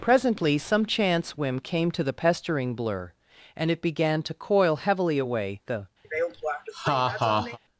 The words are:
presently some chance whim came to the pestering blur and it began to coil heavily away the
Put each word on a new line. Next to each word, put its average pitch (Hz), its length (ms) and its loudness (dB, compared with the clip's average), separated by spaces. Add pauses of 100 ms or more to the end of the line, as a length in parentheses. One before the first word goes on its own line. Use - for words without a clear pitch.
presently 233 560 4
some 214 300 0
chance 180 500 0
whim 131 220 -2
came 170 320 0
to 165 120 -2
the 135 80 0
pestering 151 640 0
blur 104 400 -4 (420)
and 160 140 -2
it 165 140 -2
began 156 400 0
to - 100 -8
coil 180 440 2
heavily 180 420 0
away 110 480 -2
the 107 220 -6 (1900)